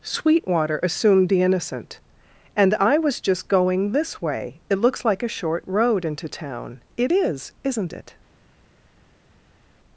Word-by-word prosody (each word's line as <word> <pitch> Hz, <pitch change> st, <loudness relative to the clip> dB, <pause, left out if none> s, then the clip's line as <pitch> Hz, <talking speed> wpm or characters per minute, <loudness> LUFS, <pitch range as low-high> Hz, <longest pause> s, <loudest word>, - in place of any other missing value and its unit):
Sweetwater 175 Hz, -, +1 dB
assumed 190 Hz, +1 st, +3 dB
the 185 Hz, -2 st, +3 dB
innocent. 185 Hz, -1 st, -2 dB, 0.6 s
"And 200 Hz, -1 st, +5 dB
I 215 Hz, +8 st, +4 dB
was 300 Hz, -5 st, -1 dB
just 185 Hz, -1 st, -1 dB
going 185 Hz, +1 st, +2 dB
this 300 Hz, +7 st, -2 dB
way. -, -, -5 dB
It 195 Hz, -1 st, 0 dB
looks 245 Hz, +3 st, +1 dB
like 205 Hz, -3 st, +1 dB
a 240 Hz, -, -1 dB
short 170 Hz, -7 st, -4 dB
road 205 Hz, -1 st, +1 dB
into 155 Hz, +1 st, -5 dB
town. 130 Hz, -5 st, -10 dB, 0.2 s
It 250 Hz, +7 st, +1 dB
is, 165 Hz, -, 0 dB
isn't 225 Hz, -, -3 dB
it?" -, -, -15 dB
190 Hz, 140 wpm, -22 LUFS, 175-235 Hz, 0.6 s, And